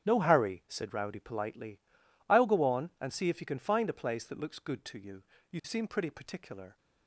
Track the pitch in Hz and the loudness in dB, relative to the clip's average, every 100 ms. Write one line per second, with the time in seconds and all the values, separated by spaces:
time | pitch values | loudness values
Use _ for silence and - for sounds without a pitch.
0 | - 233 160 151 104 90 _ - 101 110 | 2 2 8 6 6 -4 _ -10 -6 -4
1 | 104 104 - 110 107 - 113 101 _ _ | -6 -8 -8 -6 -6 -8 -14 -16 _ _
2 | _ _ - 220 240 202 139 123 165 _ | _ _ 4 6 6 4 4 2 -2 _
3 | 139 - 180 160 - 135 - 220 214 - | -8 -2 -2 -2 -6 -6 0 0 0 -4
4 | 127 117 - 139 151 - - 123 - 113 | -4 -4 -6 -8 -8 -8 -8 -8 -8 -14
5 | 98 98 _ _ _ 175 - 226 220 - | -14 -16 _ _ _ -12 -6 -4 -2 -4
6 | 165 - - - - 98 92 _ _ _ | -4 -10 -14 -14 -12 -14 -14 _ _ _